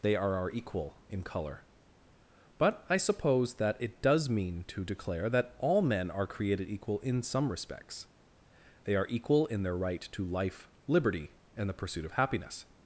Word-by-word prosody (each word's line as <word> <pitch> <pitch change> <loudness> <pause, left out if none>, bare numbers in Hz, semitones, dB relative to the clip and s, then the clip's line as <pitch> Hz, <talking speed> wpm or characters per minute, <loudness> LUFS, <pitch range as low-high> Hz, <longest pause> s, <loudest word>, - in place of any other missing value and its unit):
They 105 0 +4
are 100 -2 +1
our 90 -1 -2
equal 120 +1 -6
in 95 -2 -6
color. - - -6 0.9
But - - +3
I 185 - +6
suppose 140 - +3
that 110 -1 0
it 120 - -5
does 145 +1 +5
mean 90 -6 -1
to 95 0 -7
declare 95 +1 -3
that 125 0 +2
all 185 +9 +5
men 100 - +2
are 95 +1 -1
created 100 -2 -1
equal 105 0 -3
in 125 -1 -1
some 130 +3 +1
respects; - - -8 0.8
they 100 - +1
are 95 0 +2
equal 145 +6 +3
in 105 -6 -2
their 90 -1 -1
right 90 -1 -2
to 100 - -4
'life, 95 +1 -3 0.2
liberty, 140 - +2 0.2
and 100 - -2
the - - -3
pursuit 85 -4 -6
of 80 - -10
happiness.' - - 0
105 Hz, 175 wpm, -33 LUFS, 95-125 Hz, 0.9 s, I